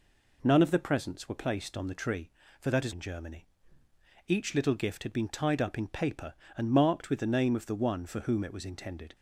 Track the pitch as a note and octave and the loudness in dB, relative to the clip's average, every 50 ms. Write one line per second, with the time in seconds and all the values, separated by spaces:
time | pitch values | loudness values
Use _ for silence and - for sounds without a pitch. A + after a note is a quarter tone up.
0 | _ _ _ _ _ _ _ _ - A#2+ C#3 D3+ E3 D#3 F3 F3 - - D3+ A#2 | _ _ _ _ _ _ _ _ 4 6 8 8 8 6 4 0 2 2 0 0
1 | - - F2+ - - - G2+ - - C3+ A2 G2 - - - G2+ F#2 F#2 F#2 - | 0 -6 -10 -10 -8 -10 -8 -4 -2 -2 -2 -2 -4 -8 -8 -6 -6 -6 -6 -4
2 | - B2 G#2+ F2+ E2 - _ _ _ - - _ - C#3 B2 C3 B2+ A#2 F2+ F2 | -4 -2 -2 -4 -6 -12 _ _ _ -20 -20 _ -2 0 0 2 0 -2 -8 -8
3 | E2+ G2 F2 E2+ E2 D#2+ D#2+ D#2+ - _ _ _ _ - - - _ _ _ _ | -8 -8 -8 -8 -8 -10 -12 -14 -18 _ _ _ _ -20 -20 -20 _ _ _ _
4 | _ _ _ - _ - F3 G#3 - - - C#3+ C#3 D3 B2 A2 - G2+ - - | _ _ _ -20 _ 0 0 0 0 0 0 2 2 2 2 2 0 -4 -4 -6
5 | - A#2 - A#2+ A2 G#2 - - D3+ D3+ D3+ C#3 B2 G2 - A2+ G#2+ - - - | -10 -4 -2 -2 -2 -2 -4 -2 0 0 2 2 0 -2 -2 -4 -4 -4 -2 -2
6 | E3+ D3 - - - D#2 - _ - - - - A#2 A2+ B2 C#3 D3 D#3 F#3+ - | -2 -2 -2 -6 -12 -14 -14 _ -20 -12 -6 -4 0 4 6 6 6 6 4 0
7 | - - C#3 - A2+ A2 A#2 B2+ B2+ B2+ A#2+ A2 - - G#2+ G2+ B2 A#2+ G#2 F2+ | -2 -4 -2 0 2 2 2 4 4 2 2 0 -2 -4 -2 0 0 0 0 -2
8 | F2 - - A2+ - - A#2+ G#2 F#2+ E2+ - G2 F#2 F#2+ F2+ - - G2 F2+ D#2+ | -6 -6 -8 -6 0 0 0 0 0 -4 -6 -10 -10 -10 -10 -10 -10 -10 -10 -10
9 | E2 D#2+ - _ | -12 -16 -16 _